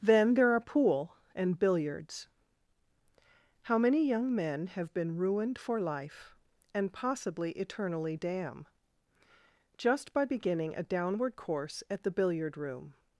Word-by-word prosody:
Then 220 +2 +8
there 245 -1 +7
are 235 - +5
pool 220 - +2 0.2
and 180 -3 0
billiards. 160 -6 0 1.3
How 230 -2 +2
many 265 +7 +5
young 245 0 +1
men 165 -2 -2
have 175 -3 -7
been 165 -2 -2
ruined 210 +7 0
for 230 -2 -2
life, 150 -4 -6 0.4
and 195 -2 -1
possibly 195 -11 -3
eternally 170 -5 -4
damn, 180 +3 -5 1.1
just 255 +2 +1
by 285 -1 +3
beginning 185 - -2
a 175 - -3
downward 190 +8 -1
course 150 -3 -5
at 200 -1 -5
the 200 - +1
billiard 170 -5 0
room. 140 -1 -9
185 Hz, 130 wpm, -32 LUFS, 165-230 Hz, 1.3 s, Then